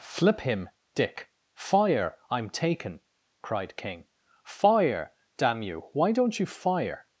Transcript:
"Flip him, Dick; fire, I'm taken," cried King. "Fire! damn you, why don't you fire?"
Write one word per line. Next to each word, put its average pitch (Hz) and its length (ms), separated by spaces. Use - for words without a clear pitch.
"Flip - 380
him, 101 300
Dick; - 340
fire, 165 640
I'm 120 180
taken," 113 520
cried 98 320
King. 90 300
"Fire! 165 720
damn 117 240
you, 90 320
why 165 180
don't 240 280
you 185 80
fire?" 165 580